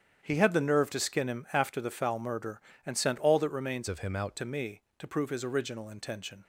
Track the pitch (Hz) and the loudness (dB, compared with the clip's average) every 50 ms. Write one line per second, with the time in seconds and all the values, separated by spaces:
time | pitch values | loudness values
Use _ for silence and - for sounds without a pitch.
0 | _ _ _ _ _ - 151 151 202 214 175 165 143 143 147 147 139 - - 131 | _ _ _ _ _ -2 4 4 4 6 6 4 4 6 6 4 4 2 0 -4
1 | - - - 156 135 127 120 117 - - - 143 135 - - 135 117 120 - - | -4 0 0 0 0 0 -4 -6 -8 0 2 2 2 2 -2 -4 -4 -4 -4 0
2 | 135 120 117 113 113 123 117 113 110 110 107 - _ - - - _ 147 123 - | 0 0 0 -2 -4 -4 -4 -4 -4 -8 -10 -10 _ -20 -20 -12 _ -6 -4 0
3 | - 143 123 - - 151 156 156 156 147 - 131 135 131 127 123 117 - 92 - | 0 0 0 4 6 6 6 6 4 0 0 -4 -4 -2 -4 -4 -4 -4 -6 -4
4 | - 98 95 98 101 98 - - 117 120 135 147 127 107 104 - _ _ _ _ | -4 -2 0 0 -2 -2 -4 -6 -6 -4 -4 -4 -4 -6 -8 -12 _ _ _ _
5 | - - - 156 147 131 143 123 123 123 127 139 123 - 120 113 107 107 107 104 | -14 -4 -2 -2 -2 0 -4 -6 -4 -2 -2 -2 -2 -2 -8 -8 -10 -12 -12 -10
6 | - - 113 104 95 - 101 98 98 | -8 -8 -8 -8 -8 -12 -14 -14 -18